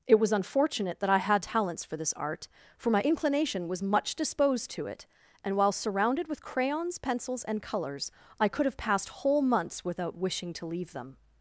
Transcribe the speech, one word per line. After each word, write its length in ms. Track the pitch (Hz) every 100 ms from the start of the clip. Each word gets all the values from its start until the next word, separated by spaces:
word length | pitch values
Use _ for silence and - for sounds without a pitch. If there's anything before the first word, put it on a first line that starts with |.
| -
It 120 | 220
was 140 | 214
unfortunate 640 | 208 180 269 302 - 190 160
that 100 | 190
I 100 | 190
had 240 | 190 208
talents 420 | - 226 190 165
for 120 | - 151
this 160 | 160
art, 320 | - 147 156 - _ - _
for 140 | 233
my 120 | 202
inclination 680 | 285 330 302 285 311 190 170
was 140 | 175
much 340 | 196 208 - -
disposed 540 | 320 - 285 254 -
to 140 | - 120
it, 200 | - - _ _ _
and 120 | 202 196
while 160 | 202
surrounded 560 | 196 226 196 220 277 311
with 140 | 302
crayons, 560 | - - 254 302 339 -
pencils, 460 | 269 247 - 247
and 180 | - 214
colors, 500 | - 208 139 143 - - - -
I 80 | 214
could 180 | - 277
have 120 | -
passed 300 | 220 196 -
whole 340 | - 277 294
months 420 | 262 220 170 -
without 320 | 185 175 175 170
wishing 360 | 185 - 175
to 120 | 165 165
leave 260 | 170 170
them. 240 | 139 127 135 _ _